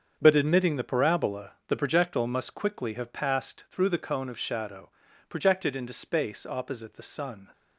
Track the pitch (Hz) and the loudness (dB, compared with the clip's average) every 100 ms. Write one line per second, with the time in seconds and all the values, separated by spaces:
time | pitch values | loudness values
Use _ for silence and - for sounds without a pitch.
0 | _ _ 151 147 147 180 180 143 - 123 | _ _ 8 8 4 4 2 -2 -2 2
1 | 147 170 123 101 101 - - 143 139 160 | 2 2 0 -2 -12 -18 -6 -2 2 2
2 | 175 127 120 127 - - 208 - 117 107 | 2 0 0 -2 -4 -4 -6 -2 -6 -4
3 | 120 - 139 135 - - - - 190 175 | -8 -4 0 0 -2 -12 -14 0 0 0
4 | - 139 131 120 - 117 107 95 87 _ | -2 -4 -4 -6 -4 -4 -4 -10 -16 _
5 | _ - _ 156 190 185 151 131 123 127 | _ -20 _ 0 2 2 -2 -4 -6 -6
6 | - 165 120 - - 131 - 120 110 - | -2 0 0 -4 -6 -6 -6 -8 -10 -12
7 | - - 139 101 98 - _ | -10 -8 -8 -10 -18 -20 _